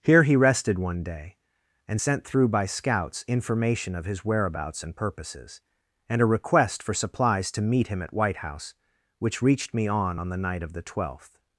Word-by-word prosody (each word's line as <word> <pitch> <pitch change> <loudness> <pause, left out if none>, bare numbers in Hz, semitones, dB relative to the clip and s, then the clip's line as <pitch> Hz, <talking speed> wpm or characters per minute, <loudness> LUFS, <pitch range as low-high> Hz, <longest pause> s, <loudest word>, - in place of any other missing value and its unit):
Here 165 +1 +9
he 145 -1 +5
rested 130 -6 +5
one 90 -2 -4
day, 85 +2 -11 0.5
and 110 0 -2
sent 140 +5 0
through 130 -1 +3
by 105 -3 +1
scouts 95 - -2
information 115 -5 -1
of 85 - -8
his 100 0 -6
whereabouts 85 -8 -2
and 80 +4 -11
purposes, 105 -5 -8 0.4
and 120 +1 -1
a 115 - +7
request 110 -1 +3
for - - -4
supplies 110 -7 0
to 105 - -3
meet 120 +2 +2
him 95 -4 -5
at 80 - -11
White - - 0
House, - - -10 0.4
which 115 0 -2
reached 135 +1 +2
me 110 -2 0
on 95 -5 -1
on 90 +1 -6
the 90 - -5
night 90 -2 -4
of 85 -1 -9
the 85 -1 -9
twelfth. - - -8
105 Hz, 190 wpm, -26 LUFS, 90-120 Hz, 0.5 s, Here